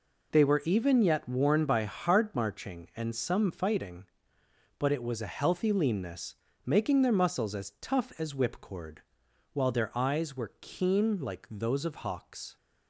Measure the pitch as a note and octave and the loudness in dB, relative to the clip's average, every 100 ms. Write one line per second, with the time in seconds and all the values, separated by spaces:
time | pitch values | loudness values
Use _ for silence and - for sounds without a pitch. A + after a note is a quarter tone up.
0 | _ _ _ D#3 C#3 D3 D#3+ G3+ C4 B3+ | _ _ _ 4 6 4 2 2 4 4
1 | G3 D#3 - B2 C#3+ D3+ D3 A#2 G#2+ - | 4 2 0 0 2 2 2 0 0 -4
2 | - G3 G#3+ B2+ A2 G2+ G#2 F2 E2+ - | 2 2 2 -2 -2 -4 -12 -12 -12 -6
3 | A2+ A2+ - F#3+ G3+ - G3 G#3 F#2+ F2 | -6 -6 -2 0 0 0 -2 -2 -6 -12
4 | - _ _ _ _ _ _ _ C#3+ C#3 | -18 _ _ _ _ _ _ _ 0 0
5 | A#2+ G#2+ G2+ - D3+ F3 A3 G3+ C#3+ G#2 | -2 -4 -6 -2 0 2 0 2 2 0
6 | F2+ E2+ - - _ _ - E3+ A3 C#4 | -4 -8 -14 -16 _ _ 0 0 4 2
7 | C4 G3+ F3+ - G#2+ G2+ G2 _ - C4+ | 4 4 2 0 -2 -4 -8 _ -2 -2
8 | - - D#3+ C#3 A#2+ - - F#2 D#2+ D#2 | -2 -8 -8 0 -2 -2 -10 -10 -10 -14
9 | _ _ _ _ _ C#3+ C3 A#2+ A2 A#2+ | _ _ _ _ _ -2 0 0 -2 -2
10 | C3 D3+ D#3+ C3 A2+ _ - - F3+ G3 | -2 -2 -4 -6 -8 _ -20 -2 2 2
11 | A3 G3+ B2 F#2 - G#2 A2+ C#3 D#3+ C3+ | 2 0 -4 -6 -10 -4 0 0 -2 -6
12 | G#2 F2 _ - - - _ _ | -6 -8 _ -16 -16 -18 _ _